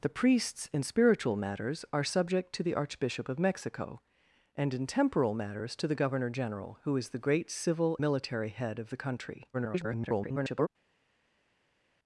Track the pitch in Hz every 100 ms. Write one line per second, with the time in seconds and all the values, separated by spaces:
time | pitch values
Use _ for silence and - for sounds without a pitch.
0 | 156 - 254 247 - - - 147 135 -
1 | 240 208 127 104 101 101 113 160 - 147
2 | 139 185 175 185 185 - 170 - 143 -
3 | 127 - 113 131 190 - - - 98 -
4 | _ _ _ _ _ - 143 131 131 254
5 | 277 175 120 113 101 104 113 - 160 147
6 | 139 135 123 123 117 104 90 98 151 135
7 | 117 127 139 156 - - - 160 165 160
8 | 147 139 - 117 110 104 120 110 107 123
9 | 143 123 - - - 127 117 139 110 117
10 | 113 107 104 135 135 123 156 _ _ _
11 | _ _ _ _ _ _ _ _ _ _